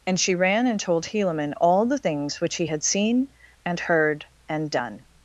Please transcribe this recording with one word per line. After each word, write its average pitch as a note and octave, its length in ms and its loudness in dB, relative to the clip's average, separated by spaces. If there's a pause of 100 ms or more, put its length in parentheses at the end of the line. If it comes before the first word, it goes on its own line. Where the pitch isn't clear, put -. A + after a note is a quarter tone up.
And F#3 120 0
she F#3+ 160 0
ran F#3+ 320 2
and A3 120 0
told E3 260 0
Helaman D#3+ 560 -2
all F3+ 240 6
the C4+ 140 -2
things D3 440 -2
which E3 160 -2
he E3 120 -2
had D3+ 180 -4
seen, A#3 440 0 (360)
and F3 160 -4
heard, D#3 460 2 (220)
and D#3 220 -4
done. A#2+ 360 -6 (180)